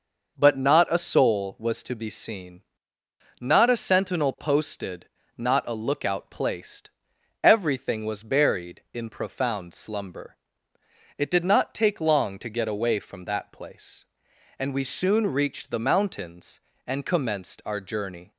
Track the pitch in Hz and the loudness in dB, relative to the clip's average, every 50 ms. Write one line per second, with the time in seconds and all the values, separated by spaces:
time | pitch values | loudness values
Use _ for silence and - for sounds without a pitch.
0 | _ _ _ _ _ _ _ 139 139 147 143 135 131 135 151 165 175 - 170 170 | _ _ _ _ _ _ _ 6 6 6 6 6 2 6 6 6 6 4 2 -2
1 | - - - 151 131 120 107 101 98 98 95 - 107 117 113 - - - 127 107 | -2 2 4 4 6 6 4 0 -2 -6 -8 -4 -2 -2 -2 -2 -4 -6 -6 -4
2 | 113 107 - - - - 107 95 92 90 90 90 _ _ _ _ _ _ _ _ | -4 -6 -4 -4 -6 -6 -6 -8 -10 -12 -16 -18 _ _ _ _ _ _ _ _
3 | _ _ _ _ _ _ _ _ 123 127 151 185 226 240 247 226 - - 190 185 | _ _ _ _ _ _ _ _ 0 2 4 6 6 6 4 2 2 2 2 2
4 | 196 - 185 165 151 139 131 _ - 156 143 151 156 - - - 113 95 92 87 | 2 0 -2 0 0 0 0 _ 0 2 2 2 2 0 -6 -6 -6 -8 -8 -8
5 | - _ _ _ _ _ _ - 117 123 131 143 - 120 117 110 110 123 147 _ | -12 _ _ _ _ _ _ -4 0 2 2 2 0 -2 -4 -2 0 -2 -2 _
6 | - 98 98 98 _ _ - - 135 120 98 87 - - - - _ - _ _ | 0 -2 -2 -2 _ _ -6 -4 -2 -2 -2 -4 -8 -12 -12 -12 _ -18 _ _
7 | _ _ _ _ _ _ _ _ - 170 220 214 190 156 135 127 _ - 113 110 | _ _ _ _ _ _ _ _ 6 6 6 6 4 -2 -2 -2 _ -4 -4 -2
8 | 107 107 110 104 110 104 135 143 151 135 110 92 87 87 85 - _ _ - 120 | -4 -4 -6 -6 -4 -2 0 2 2 2 0 -2 -6 -10 -14 -18 _ _ -10 -10
9 | 113 110 - - 113 98 - - 131 120 113 101 87 87 - - - - 107 104 | -10 -10 -8 -8 -8 -8 -4 -4 -2 -2 -2 -4 -8 -10 -12 -12 -10 -6 -6 -6
10 | 101 95 85 90 - - _ _ _ _ _ _ _ _ _ _ _ _ _ _ | -6 -8 -12 -12 -14 -14 _ _ _ _ _ _ _ _ _ _ _ _ _ _
11 | _ _ _ - 143 - - 180 165 185 196 247 - - _ - 226 208 208 - | _ _ _ -6 -4 0 0 0 2 4 2 2 2 0 _ 0 0 0 0 0
12 | 160 156 156 143 120 101 98 95 - 117 107 117 113 107 107 104 117 120 113 101 | 2 2 4 4 2 -2 -6 -8 -10 -6 -4 -2 -2 -2 -2 0 0 0 0 0
13 | - - - 92 90 98 104 101 - _ - - 90 87 98 - - - - - | -2 -8 -14 -10 -6 -4 -4 -4 -4 _ -14 -14 -14 -14 -12 -14 -12 -12 -12 -14
14 | - _ _ _ _ _ _ _ _ _ _ _ 135 139 131 139 135 - - - | -16 _ _ _ _ _ _ _ _ _ _ _ -6 -2 -2 -2 0 2 2 2
15 | 185 185 208 220 220 185 131 139 143 139 - - - _ - 113 113 131 156 190 | 2 2 2 2 2 0 0 0 0 -2 -4 -8 -8 _ -4 -2 0 2 2 2
16 | 208 196 - - 92 85 85 87 - - - - _ _ _ _ _ - 131 143 | 2 -2 -4 -8 -10 -10 -12 -14 -14 -14 -14 -16 _ _ _ _ _ -6 -6 -4
17 | 139 - 180 160 135 117 104 98 92 - - - _ 110 104 104 98 - 113 107 | -2 0 0 0 0 0 -4 -4 -6 -8 -10 -8 _ -4 -4 -4 -4 -4 -4 -4
18 | 101 95 90 87 90 101 _ | -4 -4 -8 -12 -16 -18 _